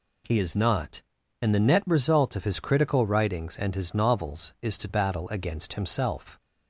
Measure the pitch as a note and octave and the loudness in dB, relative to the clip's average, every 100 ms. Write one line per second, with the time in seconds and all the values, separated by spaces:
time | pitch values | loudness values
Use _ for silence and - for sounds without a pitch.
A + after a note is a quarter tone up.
0 | _ _ - A2+ F2+ G2+ A#2 F#2+ D2 - | _ _ 0 0 2 2 2 2 -2 -14
1 | _ _ _ _ A#2 G#2 A2 F3+ F3+ D#3+ | _ _ _ _ 2 4 4 4 4 0
2 | C#3 D#3 C3 - G#2+ F#2 - C#3 D3 C#3 | 4 2 2 -2 -2 -4 0 0 2 2
3 | G#2+ G#2 G#2+ F2 E2+ - G2 F#2 F2+ G#2+ | 2 2 0 -2 -6 -4 -4 -2 -2 0
4 | A2+ A2+ D#2 D#2 - _ A#2 - G2+ G#2+ | 2 2 -2 -4 -6 _ -6 -6 -4 -2
5 | G2 F2+ F2 G#2+ F2+ D#2+ - - F#2+ - | 0 -2 -4 -6 -6 -6 -6 -4 -2 0
6 | B2+ C#2+ - - _ _ | -2 -4 -12 -20 _ _